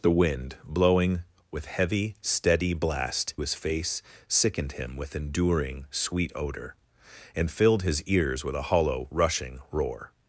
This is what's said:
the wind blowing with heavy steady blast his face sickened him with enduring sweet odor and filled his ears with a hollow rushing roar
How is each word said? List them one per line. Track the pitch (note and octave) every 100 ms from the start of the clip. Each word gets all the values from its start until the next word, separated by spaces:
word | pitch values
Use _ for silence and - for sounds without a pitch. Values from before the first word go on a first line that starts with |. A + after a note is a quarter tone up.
the | E2+
wind | E2+ E2 C2+ C2 -
blowing | - E2 F2+ F#2 F2+ F2+ - _ _
with | D2+
heavy | - - F2+ G#2 G#2+ -
steady | - - - E2 F2+
blast | D#2+ D#2+ C#2+ B1+ - - -
his | D2
face | - D#2+ D#2+ D#2+ - - - _
sickened | - A2 - C#2
him | - B1+
with | C2 C2+
enduring | D#2 D2 D#2 F2 E2 C2+ C2+ C2
sweet | - - F2+ F2
odor | - D2 - - - _ _ - - -
and | - E2
filled | - A2 A2
his | F#2 D2
ears | - F#2+ D2 C2
with | C#2
a | C#2 C#2+
hollow | F2+ D2+ C2 B1+
rushing | D#2 E2+ - B1 B1+ -
roar | D#2 C2 A1+ - _